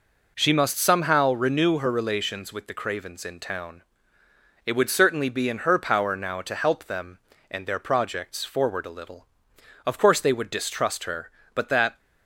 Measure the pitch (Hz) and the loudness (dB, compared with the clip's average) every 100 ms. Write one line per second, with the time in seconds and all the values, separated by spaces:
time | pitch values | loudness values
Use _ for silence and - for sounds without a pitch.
0 | _ _ _ - - 151 139 - - 175 | _ _ _ -2 2 4 2 2 2 2
1 | 156 151 135 123 127 139 170 160 135 120 | 4 4 4 2 0 2 2 2 0 0
2 | 110 104 101 101 98 104 - - 110 104 | 0 -2 -2 -8 -10 -12 -10 -8 -6 -6
3 | 92 87 90 87 - 95 85 85 _ _ | -8 -12 -12 -12 -8 -8 -8 -16 _ _
4 | _ _ _ _ _ _ - 117 127 - | _ _ _ _ _ _ -2 0 0 4
5 | 190 160 135 123 127 113 165 180 - 107 | 4 4 -2 0 -2 0 2 0 2 2
6 | 101 95 95 92 - 104 156 156 - 95 | 2 -2 -4 -6 -8 -2 0 0 -4 -10
7 | 90 92 _ _ _ 95 95 95 - 131 | -10 -18 _ _ _ -10 -6 -6 0 0
8 | 110 90 87 - - 135 131 95 87 85 | 0 -6 -8 -10 -6 0 0 0 -8 -14
9 | 85 90 _ _ _ _ - - - - | -14 -18 _ _ _ _ -20 -6 -6 4
10 | 208 165 143 120 104 104 - - 113 - | 4 6 2 0 -2 -4 -6 -2 -2 -2
11 | - 85 - _ _ - 120 131 113 - | -6 -8 -10 _ _ -6 0 2 2 -2
12 | _ _ | _ _